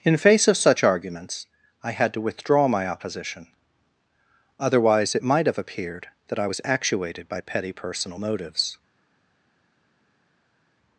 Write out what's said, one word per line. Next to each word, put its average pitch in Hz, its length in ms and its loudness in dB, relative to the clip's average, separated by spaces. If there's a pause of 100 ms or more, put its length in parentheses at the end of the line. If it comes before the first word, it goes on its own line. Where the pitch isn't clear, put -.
In 165 140 4
face 208 300 6
of 196 100 4
such - 260 4
arguments 90 600 0 (380)
I 117 80 -4
had 113 240 0
to 110 60 -4
withdraw 143 460 0
my 98 200 0
opposition; 87 580 -10 (1120)
otherwise 113 540 4
it 113 80 -2
might 143 260 0
have 135 120 0
appeared 87 500 -10 (200)
that 110 120 -6
I 101 80 -2
was 95 180 -4
actuated 90 640 -4
by 92 140 -8
petty 92 320 -6
personal 90 460 -10
motives. 98 600 -6 (2250)